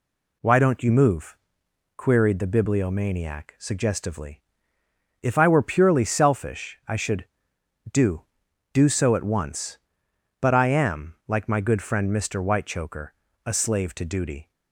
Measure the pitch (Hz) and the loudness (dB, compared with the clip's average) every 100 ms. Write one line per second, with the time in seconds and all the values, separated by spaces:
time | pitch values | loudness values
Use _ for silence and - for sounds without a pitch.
0 | _ _ _ _ 110 123 131 123 120 120 | _ _ _ _ 2 4 4 2 2 4
1 | 135 82 - _ _ _ _ _ _ - | 4 2 -6 _ _ _ _ _ _ -6
2 | - 120 107 95 98 113 104 101 92 95 | 2 4 4 2 0 0 2 0 -2 -2
3 | 101 90 80 73 - _ - 98 113 95 | -4 -4 -6 -10 -14 _ -10 -4 -2 -2
4 | 92 78 73 76 _ _ _ _ _ _ | -8 -10 -14 -16 _ _ _ _ _ _
5 | _ _ 120 151 165 160 - - 185 151 | _ _ -4 2 4 4 2 2 4 4
6 | 107 - 147 135 69 65 - - - 110 | 0 2 2 2 -6 -12 -14 -16 -8 -6
7 | - 98 - _ _ _ _ _ - 139 | -4 -4 -6 _ _ _ _ _ -4 2
8 | 117 80 _ _ _ _ _ 131 147 - | 2 0 _ _ _ _ _ 2 2 4
9 | 135 104 101 110 73 - - - _ _ | 2 2 0 -2 -4 -8 -12 -14 _ _
10 | _ _ _ _ 131 127 127 147 131 76 | _ _ _ _ 2 2 2 2 0 -4
11 | 76 - - 110 - 107 101 107 - 107 | -10 -16 -6 -4 -2 -2 0 -2 0 -2
12 | 98 104 - 101 92 104 - 90 80 78 | 0 -2 -4 -4 -2 -2 -4 -10 -10 -10
13 | 73 _ _ _ - - - 104 92 - | -14 _ _ _ -6 -4 -2 -2 -2 -6
14 | 82 95 80 71 - _ _ | -6 -4 -4 -8 -14 _ _